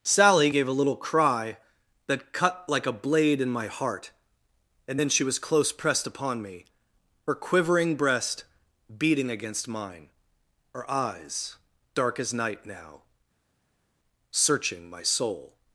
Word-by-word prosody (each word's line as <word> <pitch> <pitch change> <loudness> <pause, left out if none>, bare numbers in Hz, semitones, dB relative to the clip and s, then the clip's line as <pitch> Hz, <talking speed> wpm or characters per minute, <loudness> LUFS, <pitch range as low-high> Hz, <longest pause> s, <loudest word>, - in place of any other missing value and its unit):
Sally 200 -7 +7
gave 140 -2 +2
a - - -1
little 140 0 +1
cry 115 -9 +1 0.5
that 140 0 -3
cut 180 0 0
like 135 -3 0
a 130 - 0
blade 150 0 +2
in 130 - 0
my 120 -3 -3
heart, - - -6 0.8
and 135 +2 -3
then 150 -1 +2
she 140 - +4
was 130 0 0
close 150 -3 +2
pressed - - 0
upon 130 -4 -5
me, 90 -3 -15 0.6
her - - 0
quivering 175 -2 +2
breast 130 -5 0 0.5
beating 140 -2 +1
against 110 0 -5
mine, 100 -9 -10 0.6
her - - -11
eyes, - - -4 0.4
dark 120 0 -1
as 120 -3 -2
night 115 -4 -4
now, 85 -7 -16 1.3
searching 85 0 +2
my 85 -1 -15
soul. - - -1
130 Hz, 135 wpm, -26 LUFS, 110-150 Hz, 1.3 s, Sally